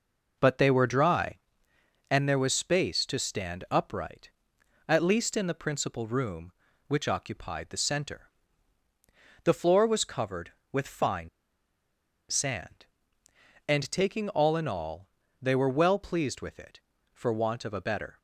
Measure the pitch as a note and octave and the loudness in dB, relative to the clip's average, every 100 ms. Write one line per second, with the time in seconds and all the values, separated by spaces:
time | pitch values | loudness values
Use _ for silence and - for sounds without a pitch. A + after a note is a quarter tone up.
0 | _ _ _ _ C3 - C#3 B2+ B2+ B2+ | _ _ _ _ 2 6 4 6 4 4
1 | D#3+ C#3 E2 - _ _ _ _ _ _ | 4 2 -2 -8 _ _ _ _ _ _
2 | _ C#3 C#3+ C#3 C3 - - F#3 A#2+ - | _ 0 2 2 0 -2 0 0 2 -2
3 | - C3 - G#2+ F2+ F2+ - D3+ - G2 | -4 -4 -4 -6 -6 -8 0 -2 0 -8
4 | D#2 - - _ _ _ _ _ - D#3 | -8 -12 -20 _ _ _ _ _ 0 2
5 | E3+ A3 - - F3+ E3 D#3 D3 - B2+ | 4 2 0 -4 -4 -4 -4 -4 -6 -6
6 | A2 B2+ A#2+ E2 E2+ _ _ _ _ C#3+ | -4 -2 -4 -8 -12 _ _ _ _ -2
7 | - F#2 - A2 - D#2+ - - - D3 | -2 -4 -4 -12 -8 -10 -8 -6 -2 -4
8 | D3 - - _ _ _ _ _ _ _ | -6 -12 -16 _ _ _ _ _ _ _
9 | _ _ - - - D#3+ B3+ A#3 A3+ A3 | _ _ -20 -2 0 2 4 4 4 0
10 | - - G#2+ F2 E2 _ _ C#3 - - | -2 -4 -6 -6 -12 _ _ -6 -6 -2
11 | C3+ F#2 E2 _ _ _ _ _ _ _ | -2 -2 -8 _ _ _ _ _ _ _
12 | _ _ _ - C#3 A2 - _ - _ | _ _ _ -4 -2 -6 -10 _ -20 _
13 | _ _ _ _ _ _ - D3 C#3+ - | _ _ _ _ _ _ 0 0 0 -2
14 | F#3+ A3 G3+ D#3 D3+ D#3+ D#3 F#2 D#2+ E2+ | 0 -2 -4 2 2 2 -2 -4 -6 -8
15 | F#2+ _ _ _ B2+ C3 C3+ C3 F3 G3 | -14 _ _ _ 0 2 2 4 4 4
16 | - F3 C3+ - E2+ - - - _ _ | 0 -2 -2 -4 -10 -12 -20 -20 _ _
17 | _ _ B2 A2 A2 A#2+ - G2 G2+ G#2 | _ _ -2 0 0 -2 -6 -6 -4 -4
18 | - - | -6 -12